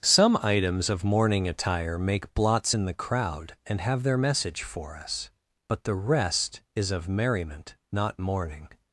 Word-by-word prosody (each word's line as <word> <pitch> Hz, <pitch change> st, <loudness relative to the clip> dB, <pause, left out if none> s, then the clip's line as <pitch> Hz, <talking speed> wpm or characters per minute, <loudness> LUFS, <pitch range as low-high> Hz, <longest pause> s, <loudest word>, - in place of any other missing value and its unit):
Some 215 Hz, +3 st, +8 dB
items 95 Hz, -4 st, +2 dB
of 100 Hz, -4 st, -2 dB
mourning 100 Hz, -2 st, +3 dB
attire 85 Hz, -1 st, -2 dB
make 100 Hz, +2 st, -2 dB
blots 110 Hz, +2 st, +3 dB
in 105 Hz, -4 st, 0 dB
the 90 Hz, -, -4 dB
crowd 85 Hz, -9 st, -4 dB
and 105 Hz, -2 st, -4 dB
have 125 Hz, +5 st, -1 dB
their 135 Hz, -1 st, +2 dB
message 140 Hz, +2 st, 0 dB
for -, -, -10 dB
us, -, -, -6 dB, 0.4 s
but -, -, -3 dB
the 110 Hz, -, -1 dB
rest 95 Hz, -, +1 dB
is 100 Hz, -3 st, -1 dB
of 90 Hz, -2 st, -4 dB
merriment, 95 Hz, -7 st, -2 dB, 0.2 s
not 100 Hz, +1 st, -2 dB
mourning. 90 Hz, -5 st, -5 dB
100 Hz, 160 wpm, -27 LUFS, 90-110 Hz, 0.4 s, Some